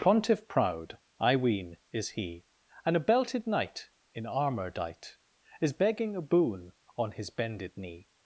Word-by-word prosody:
Pontiff 215 +2 +5
proud, 80 - 0 0.2
I 125 - +6
ween, 100 -10 0
is 110 -2 -4
he, 85 -5 -6 0.4
And 165 - +4
a - - +6
belted 245 - +3
Knight, 215 -3 -2 0.2
In 115 - -7
armour 120 -7 -1
dight, 85 -1 -8 0.4
Is 155 -4 +2
begging 215 - +1
a 180 - -3
boon 115 - +2 0.3
on 115 -3 -1
his 105 -1 -8
bended 110 -6 -5
knee. 90 -2 -12
120 Hz, 155 wpm, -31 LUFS, -, 0.4 s, I